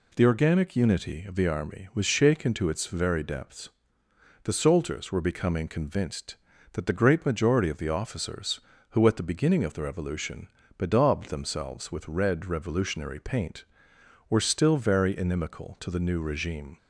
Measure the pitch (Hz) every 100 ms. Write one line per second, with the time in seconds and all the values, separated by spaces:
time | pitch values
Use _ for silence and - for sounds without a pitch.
0 | _ - 120 110 151 180 180 123 120 90
1 | - 73 98 92 90 76 78 87 98 110
2 | 98 - 147 151 127 110 87 80 - 90
3 | 90 85 73 69 - - - _ _ _
4 | _ _ _ _ - 104 156 175 - 71
5 | - 92 85 - 92 82 80 - 76 98
6 | 92 - - - _ _ - - 92 90
7 | 120 156 143 110 110 127 87 73 78 80
8 | 110 - - - - - _ _ _ 110
9 | 110 - 85 85 147 185 82 76 71 71
10 | 71 76 - - - _ _ - 90 110
11 | 143 85 - 71 69 82 67 65 - 80
12 | - 80 101 87 90 82 85 82 95 80
13 | 71 71 - 127 80 - _ _ _ _
14 | _ _ _ 110 - - 156 151 113 95
15 | 95 98 90 90 80 - 85 - - 87
16 | 87 87 78 73 85 78 69 78